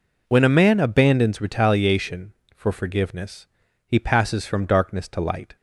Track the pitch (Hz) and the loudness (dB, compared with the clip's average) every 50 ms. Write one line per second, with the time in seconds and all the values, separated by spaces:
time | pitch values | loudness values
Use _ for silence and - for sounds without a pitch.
0 | _ _ _ _ _ _ 123 127 131 131 135 160 185 208 220 202 156 120 104 135 | _ _ _ _ _ _ 2 4 4 4 4 4 4 4 2 2 -2 0 2 4
1 | 135 139 135 127 117 110 104 - 104 98 - - 110 110 104 101 101 98 98 98 | 4 4 4 2 2 0 0 -4 -8 -8 -2 0 2 2 2 2 2 2 0 0
2 | - - - 90 95 104 _ _ _ _ _ _ - 107 95 - 98 92 92 101 | -2 -8 -12 -14 -14 -18 _ _ _ _ _ _ -4 -4 -4 -4 -8 -4 -2 -2
3 | 95 87 - 90 95 107 - - - _ _ _ _ _ _ _ _ _ 123 117 | -2 -2 -4 -12 -12 -12 -14 -20 -20 _ _ _ _ _ _ _ _ _ -4 -2
4 | _ - 123 117 107 - - 104 - - - 101 98 92 101 95 95 - 101 92 | _ 0 0 0 0 0 -4 -8 -6 -6 -6 -6 -2 0 0 0 0 -2 -6 -10
5 | - - - 90 85 82 90 92 104 _ - _ | -10 -8 -8 -6 -6 -6 -6 -8 -12 _ -20 _